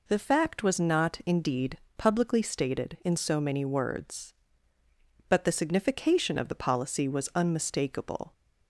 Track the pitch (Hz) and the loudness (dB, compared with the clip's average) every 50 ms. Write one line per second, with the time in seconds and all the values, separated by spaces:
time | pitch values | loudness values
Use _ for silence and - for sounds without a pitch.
0 | _ _ 202 202 - - 269 302 330 311 - - - 190 180 - 170 165 160 156 | _ _ -2 -2 2 2 4 4 4 0 -2 0 0 0 2 2 2 2 4 2
1 | 160 165 - - - 180 175 175 156 156 131 127 131 131 147 - - _ _ - | 2 0 -2 -4 0 2 2 2 2 0 0 0 -2 -4 -4 -10 -16 _ _ 2
2 | - 220 208 226 240 - - 233 214 - - - 151 127 135 - 127 - - _ | 2 2 4 4 0 2 2 0 0 0 -2 -2 -2 0 0 -2 -4 -6 -8 _
3 | - 180 170 165 - - 156 151 147 143 139 139 139 135 139 139 127 - - - | -2 -2 0 0 0 0 0 0 0 0 0 -2 -2 0 0 0 0 0 -2 -6
4 | - - - - - - _ _ _ _ _ _ _ _ _ _ _ _ _ _ | -8 -10 -14 -14 -16 -16 _ _ _ _ _ _ _ _ _ _ _ _ _ _
5 | _ _ _ - _ _ 190 175 - 175 170 - 170 151 175 196 - 285 262 - | _ _ _ -20 _ _ 0 2 2 0 0 0 -2 0 0 2 2 0 -2 0
6 | - 311 349 339 - - 156 135 127 - - - - - 127 123 131 - - - | 0 2 2 2 0 -2 -4 -4 -4 -6 -8 -4 -2 0 0 0 -2 -4 -2 -2
7 | 143 135 139 139 135 - _ 175 175 170 165 160 - - - - 143 139 - - | -2 -2 -2 -4 -4 -2 _ 0 0 2 0 0 -2 -4 -2 -2 -2 -2 -4 -8
8 | - - - - - 165 _ _ _ _ _ _ _ | -8 -6 -8 -8 -8 -10 _ _ _ _ _ _ _